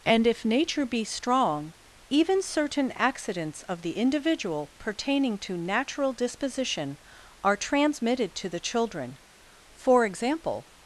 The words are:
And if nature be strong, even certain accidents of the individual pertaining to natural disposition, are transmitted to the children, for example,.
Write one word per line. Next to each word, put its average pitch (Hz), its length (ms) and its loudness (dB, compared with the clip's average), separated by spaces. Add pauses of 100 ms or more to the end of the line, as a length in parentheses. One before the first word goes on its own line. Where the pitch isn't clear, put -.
And 226 200 6
if 226 180 2
nature 277 420 2
be 233 180 -2
strong, 170 680 0 (360)
even 330 320 4
certain 285 520 0
accidents 180 680 -2
of 170 200 -8
the 175 100 -4
individual 262 840 0
pertaining 262 640 -2
to 180 180 -6
natural 240 540 -2
disposition, 240 880 -4 (440)
are 202 140 2
transmitted 262 760 0
to - 140 -6
the 170 100 -6
children, 170 600 -4 (520)
for 247 340 6
example,. 202 600 -2 (180)